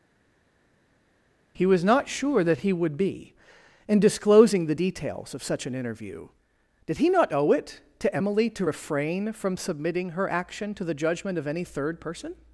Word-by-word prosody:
He 180 - +1
was 185 -2 +5
not 235 +9 +4
sure 270 -9 0
that 165 -1 +2
he 200 -1 0
would 170 -4 -2
be 195 -1 -3 0.6
in 210 0 +5
disclosing 210 -2 +6
the 155 - 0
details 180 +3 -5
of - - -10
such - - -4
an 125 - -7
interview; 115 -5 -9 0.6
did 160 - -5
he 315 +6 +3
not 340 - +4
owe 145 +1 +4
it 150 - -3 0.2
to - - -1
Emily 205 +4 +1
to 195 -5 -5
refrain 160 +5 -3
from 195 -4 -4
submitting 175 +2 -4
her 190 +2 -3
action 180 +4 -5
to 195 - -7
the 165 -1 -3
judgment 165 +4 -3
of 150 - -8
any 170 +4 -4
third 155 +1 -6
person? 295 - -10
180 Hz, 170 wpm, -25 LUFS, 160-205 Hz, 0.6 s, disclosing